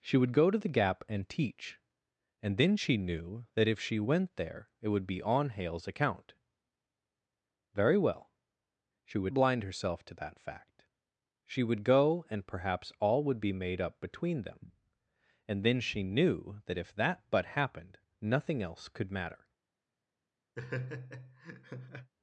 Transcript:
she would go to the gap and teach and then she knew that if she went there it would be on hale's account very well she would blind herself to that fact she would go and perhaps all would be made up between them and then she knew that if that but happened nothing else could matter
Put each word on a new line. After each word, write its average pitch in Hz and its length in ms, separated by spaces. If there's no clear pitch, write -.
she - 140
would 127 160
go 151 160
to 202 80
the 208 100
gap 104 400
and 101 220
teach - 500
and 101 160
then 180 180
she 147 220
knew 90 560
that 110 140
if 110 120
she 110 200
went 160 360
there - 360
it 113 60
would 101 180
be 90 160
on 135 280
hale's 87 380
account 117 460
very 127 240
well - 320
she - 140
would 95 140
blind 131 300
herself 92 420
to - 80
that - 240
fact - 480
she - 200
would 110 200
go 143 460
and 101 160
perhaps 92 540
all 117 240
would 131 180
be 101 120
made 92 280
up 87 200
between 160 420
them - 280
and 101 160
then 123 160
she 107 240
knew 101 640
that 90 100
if 85 160
that 147 380
but 98 260
happened 127 400
nothing 123 400
else - 260
could 98 240
matter 95 360